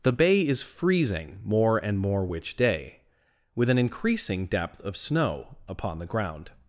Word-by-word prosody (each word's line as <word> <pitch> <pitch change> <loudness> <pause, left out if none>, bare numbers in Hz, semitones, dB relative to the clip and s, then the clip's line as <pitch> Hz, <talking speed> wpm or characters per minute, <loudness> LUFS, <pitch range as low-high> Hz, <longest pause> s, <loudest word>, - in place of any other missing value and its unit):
The 130 - +5
bay 170 +7 +5
is 135 -1 +1
freezing 120 - -1
more 110 +1 +3
and 105 -2 -2
more 100 -1 0
which 85 -2 -7
day, - - 0 0.5
with 120 +1 +2
an 125 -1 +5
increasing 120 - +1
depth - - -3
of 100 -1 -7
snow 155 0 -1
upon 80 - -7
the 85 - -9
ground. 85 -5 -5
110 Hz, 160 wpm, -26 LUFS, 95-140 Hz, 0.5 s, The